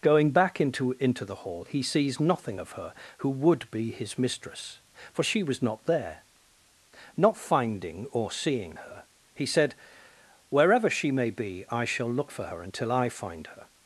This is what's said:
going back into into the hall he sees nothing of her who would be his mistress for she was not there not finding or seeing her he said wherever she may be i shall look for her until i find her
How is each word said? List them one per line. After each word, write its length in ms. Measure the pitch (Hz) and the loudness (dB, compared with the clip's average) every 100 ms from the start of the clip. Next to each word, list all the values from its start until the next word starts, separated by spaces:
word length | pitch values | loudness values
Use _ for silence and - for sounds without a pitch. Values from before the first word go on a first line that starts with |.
going 300 | 151 151 151 | 8 6 8
back 280 | 139 185 - | 6 4 2
into 340 | 147 - 127 | 0 2 -2
into 320 | 127 131 120 | 2 0 0
the 200 | 98 95 | -4 -8
hall 200 | - 87 | -8 -10
he 180 | 85 143 | -4 -4
sees 360 | 127 156 139 123 | 0 0 0 2
nothing 400 | 156 175 - 95 | 2 2 -2 -8
of 140 | 85 | -10
her 220 | - 82 - - - | -10 -12 -14 -20 -4
who 100 | 139 | -4
would 420 | 135 151 147 - | 2 4 4 -2
be 220 | 110 113 | -6 -6
his 260 | - 110 - | -6 -8 -2
mistress 640 | 123 - - - - - _ - - | -2 -2 -10 -14 -16 -18 _ -20 -8
for 100 | - | -4
she 220 | 160 226 | 0 0
was 180 | 165 127 | -2 0
not 220 | 120 110 | -2 -2
there 400 | - 165 90 78 _ _ _ _ _ _ _ - - - | 0 0 -2 -12 _ _ _ _ _ _ _ -20 -10 4
not 180 | 202 214 | 4 4
finding 680 | - 151 117 101 87 82 135 | 2 2 2 -2 -8 -10 -6
or 260 | 120 104 | -4 -4
seeing 460 | - 165 127 85 | -4 -2 -2 -6
her 320 | - - - - _ _ | -14 -16 -18 -20 _ _
he 140 | - 135 | -6 0
said 260 | - 147 - - - - - _ _ _ | 2 2 -2 -20 -20 -20 -20 _ _ _
wherever 400 | 139 170 233 208 | 4 6 6 2
she 200 | - 151 | 0 0
may 200 | 135 117 | 0 -2
be 340 | 107 104 92 - | -4 -8 -8 -6
i 140 | 117 | -4
shall 280 | 117 - 117 | -2 -2 -2
look 160 | 123 143 | -2 -4
for 160 | - | -8
her 160 | 90 87 | -10 -10
until 300 | 90 - 117 | -10 -6 0
i 180 | 127 123 | 0 0
find 380 | - 98 82 - | -4 -10 -10 -14
her 220 | - - _ | -18 -20 _